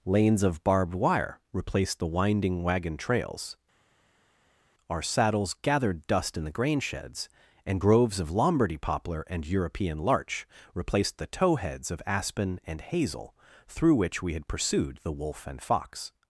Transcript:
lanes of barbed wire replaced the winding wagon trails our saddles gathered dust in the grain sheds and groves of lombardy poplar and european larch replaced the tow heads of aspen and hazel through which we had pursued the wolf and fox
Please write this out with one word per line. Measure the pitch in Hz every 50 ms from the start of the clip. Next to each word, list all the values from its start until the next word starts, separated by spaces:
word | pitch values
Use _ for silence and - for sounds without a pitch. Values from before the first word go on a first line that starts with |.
| _
lanes | 92 95 104 107 110 110 98
of | 101 92 82 78 _
barbed | 101 95 95 92 85 90
wire | 90 113 165 185 117 69 - - _ _ _ -
replaced | 92 - - - 98 95 - - _
the | 90
winding | 80 82 87 95 104 107 104 95 92 92 87 87
wagon | 87 90 92 85 85 78
trails | - - - 123 110 - 50 50 - - - - _ _ _ _ _ _ _ _ _ _ _ _ _ _ _ _ _ _ _ _ _ _ _ _ _ _ -
our | 87 82
saddles | - - - 131 117 107 107 104 101 90 - _
gathered | - 143 143 143 127 104 90 78 -
dust | - - 92 - - -
in | 87 78
the | 78
grain | 73 - 120 147 156 139
sheds | - - - - - - - - - - _ _ _ _ _ _ _
and | - 95
groves | 92 92 101 110 117 123 113 98
of | 95 85 76
lombardy | 85 104 131 175 175 139 117 85 80
poplar | 73 - - 76 71 _ 90 85 78 80 -
and | 92 87 76
european | 78 92 98 90 80 - - 104 87 78 76
larch | 80 110 135 82 - - - - - _ - - - - _
replaced | 92 87 - - 101 101 - - -
the | -
tow | - - - 185 185 160
heads | 127 90 78 67 67 65 -
of | 90 80 -
aspen | - 98 98 - - - 110 101 95 90 90 _
and | - 80 78
hazel | 76 - - 175 147 90 71 58 53 - _ _ _ - - - _
through | - - - 160 165 156
which | 117 92 85 - - 92
we | 90 78
had | 80 76
pursued | - - 82 - - - 185 80 69 65 - _
the | 85
wolf | 76 71 73 76 73 - -
and | 71 67 65
fox | - - 120 80 - - - - - - _ _ _